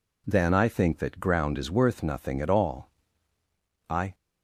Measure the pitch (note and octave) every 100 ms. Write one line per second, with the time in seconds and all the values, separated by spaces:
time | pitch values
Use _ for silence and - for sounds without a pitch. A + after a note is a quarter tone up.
0 | _ _ - G#2 E2+ F#2+ A2+ - F2 D2+
1 | C#2 - F#2+ F2 D2 C#2+ C#2 G2 B2+ -
2 | E2 C2+ - C2+ D2+ G2+ F2 C2 - _
3 | _ _ _ _ _ _ _ _ - E2
4 | F#2+ - _ _